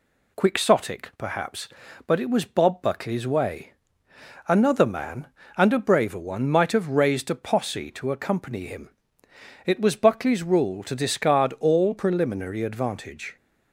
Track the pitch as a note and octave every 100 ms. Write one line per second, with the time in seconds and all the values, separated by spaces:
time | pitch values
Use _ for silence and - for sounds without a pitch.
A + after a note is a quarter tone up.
0 | _ _ _ - G3 - - G3+ - -
1 | - - G2+ - E2+ - - - - -
2 | - E3 B3 A#3+ D#3+ - F3 F#3 G#2+ -
3 | A2+ A#2 B2 D3+ A#2 D#2 - _ _ _
4 | _ - - - - F#3 C4 C4 C3+ F2+
5 | D2+ A#2+ - _ - - G3 B3+ G#3 F3
6 | A2 F#2+ F2 F#2+ C3+ D#3+ E3+ A3 E3 C#3
7 | C#3+ C3+ - D#3+ - G#3 - G2+ D2+ -
8 | B2+ C3+ - F#3+ - A2 F2 F#2 C#2 _
9 | _ _ _ - - - - F#3 G#3 D3+
10 | A3 A3 B3+ A3 E3+ F3+ A2 F#2+ G2+ C3
11 | C3+ - D#3+ C#3 C3+ - D#3 E3 F#3+ G#3+
12 | F#3+ F3+ D3+ G2 F#2 G#2+ A2 G#2+ B2+ G2
13 | - D2 - - _ _ _